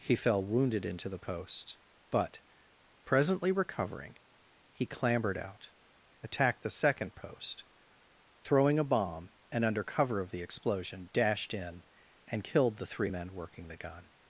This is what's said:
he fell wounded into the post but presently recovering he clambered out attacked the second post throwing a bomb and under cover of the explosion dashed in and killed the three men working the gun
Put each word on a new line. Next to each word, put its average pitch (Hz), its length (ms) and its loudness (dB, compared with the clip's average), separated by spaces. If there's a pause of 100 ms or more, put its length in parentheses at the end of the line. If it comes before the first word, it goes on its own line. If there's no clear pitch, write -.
he 123 120 4
fell 104 280 2
wounded 110 400 2
into 92 260 -6
the 95 100 -8
post - 580 -8 (320)
but - 320 0 (640)
presently 170 460 4
recovering 123 680 -4 (540)
he - 160 -4
clambered 113 500 0
out 92 360 -12 (500)
attacked - 400 0
the 107 80 0
second 127 420 4
post - 520 -8 (760)
throwing 143 400 4
a 156 40 0
bomb 98 480 0 (200)
and 117 120 2
under 104 200 2
cover 123 360 0
of 92 120 -4
the 90 100 -6
explosion 92 720 -2
dashed 110 400 2
in 87 300 -8 (440)
and 107 160 -4
killed 120 360 2
the 92 80 -6
three 98 260 -2
men 92 240 -6
working 87 360 -12
the 82 100 -14
gun 85 320 -14 (200)